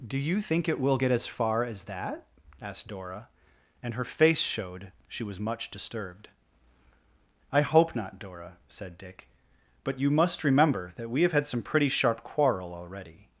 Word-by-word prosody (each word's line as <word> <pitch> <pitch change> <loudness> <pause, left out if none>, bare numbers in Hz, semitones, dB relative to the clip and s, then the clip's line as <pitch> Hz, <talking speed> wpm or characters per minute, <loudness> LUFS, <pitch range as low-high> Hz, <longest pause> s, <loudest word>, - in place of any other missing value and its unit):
"Do 125 +5 -4
you 165 +9 0
think 170 -4 -1
it 160 - +1
will 135 0 +3
get 130 0 +1
as 120 -1 +1
far 115 0 0
as 110 -6 -8
that?" - - -7 0.4
asked - - -10
Dora, 95 +1 -10 0.5
and 120 -2 -5
her 125 0 -3
face 160 +5 +4
showed 95 -2 -3 0.2
she 120 - -6
was 100 -2 -8
much 115 +2 -4
disturbed. 100 -1 -8 1.2
"I 145 +1 +5
hope 160 +1 +5
not, 95 -4 -6
Dora," 90 -2 -13
said 90 -4 -10
Dick. 95 -1 -16 0.6
"But 135 -1 -3
you 140 +1 +2
must 165 +2 +2
remember 135 - +4
that 115 -1 -8
we 140 +8 +1
have 175 -1 +4
had 145 -1 +3
some 120 -5 -2
pretty 150 -2 +2
sharp 115 -3 +2
quarrel 95 -12 0
already." 85 -4 -13
115 Hz, 175 wpm, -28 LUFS, 95-145 Hz, 1.2 s, I